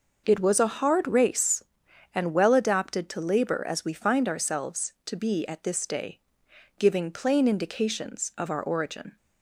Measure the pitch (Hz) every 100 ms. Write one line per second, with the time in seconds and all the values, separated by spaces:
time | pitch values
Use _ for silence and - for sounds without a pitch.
0 | _ _ - 202 190 202 226 - 277 339
1 | 320 233 240 - - - _ _ _ -
2 | _ 180 175 160 208 262 220 190 190 185
3 | 175 - 165 208 247 - - 160 160 160
4 | 208 262 226 165 - 151 135 - - _
5 | - 185 220 190 - 160 - 175 - 139
6 | - - _ _ _ - _ _ 202 185
7 | 170 165 254 285 254 202 170 - 220 -
8 | - - - - 170 151 - 165 151 -
9 | - _ _ _